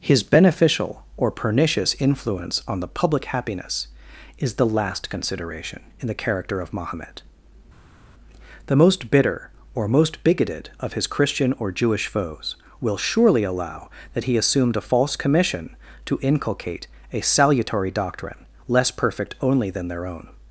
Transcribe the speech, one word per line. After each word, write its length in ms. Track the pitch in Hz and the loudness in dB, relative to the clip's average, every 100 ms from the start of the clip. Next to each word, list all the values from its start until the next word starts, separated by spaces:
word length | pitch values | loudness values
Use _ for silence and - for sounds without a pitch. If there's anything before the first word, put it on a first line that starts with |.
His 200 | - 135 | 4 2
beneficial 800 | - 160 185 170 160 - 87 - - | 6 6 6 6 2 2 -4 -8 -16
or 140 | - 113 | -2 -2
pernicious 640 | - 117 113 156 - 92 - | 0 0 2 2 0 -2 0
influence 640 | 139 135 123 92 87 - - | 0 0 -2 -4 -4 -8 -6
on 120 | 95 | -6
the 80 | 87 | -6
public 380 | - 170 147 | -2 0 0
happiness 600 | - 127 120 92 - - - - - - - - | -2 -6 -4 -8 -8 -8 -10 -16 -20 -20 -20 -6
is 160 | 135 | -6
the 100 | - | 2
last 460 | 117 110 98 98 - | 2 2 -2 -6 -8
consideration 720 | 92 - 95 82 80 - - - - | -8 -6 -6 -8 -8 -10 -14 -18 -10
in 80 | 120 | -8
the 80 | |
character 440 | 104 - 95 - 98 | -4 -2 -2 -2 -6
of 140 | 85 | -6
Mahomet. 480 | 101 82 82 - - - _ - - - - - - - - - - - - - | -8 -8 -10 -12 -18 -20 _ -20 -20 -20 -20 -20 -20 -20 -20 -20 -20 -20 -20 2
The 100 | 139 | 6
most 320 | 175 - 117 | 6 4 2
bitter 400 | 139 123 85 - - - | 4 4 -2 -12 -20 -10
or 140 | 127 104 | -6 2
most 340 | 135 160 - | 2 2 2
bigoted 460 | 160 165 104 78 - - | 2 2 0 -2 -12 -10
of 120 | - | -6
his 140 | 110 - | -4 -4
Christian 480 | - 143 - 131 131 | 0 0 2 -2 0
or 140 | 104 | -4
Jewish 360 | 92 120 104 - | 0 0 0 -2
foes 480 | 107 87 78 - - - - | -4 -6 -8 -12 -14 -20 -6
will 200 | 117 98 | -4 -2
surely 440 | - - 233 131 | -2 4 6 4
allow 460 | 98 92 85 78 - - - | 2 -2 -6 -10 -18 -20 -8
that 120 | 127 | -6
he 120 | 120 117 | 0 0
assumed 400 | - 139 123 107 | 2 2 2 0
a 60 | |
false 340 | - 123 143 - | 0 2 2 0
commission 580 | 139 156 180 85 80 - - - | 2 2 2 -4 -10 -18 -20 -18
to 140 | - 139 | -6 -2
inculcate 680 | 135 147 - 98 - 85 - - - | 0 0 0 -6 -8 -10 -14 -20 -8
a 120 | 117 | -6
salutary 680 | - - 143 139 110 107 95 | 0 4 4 4 2 -2 -2
doctrine, 540 | 95 92 - 82 - - - - | -2 -4 -6 -12 -14 -20 -18 0
less 240 | 123 127 | 2 2
perfect 460 | - 117 - 101 - | 0 -2 0 -8 -2
only 300 | 131 135 101 | 0 2 0
than 160 | 90 87 | -4 -6
their 200 | 87 90 | -6 -8
own. 220 | 82 - - - | -10 -14 -20 -20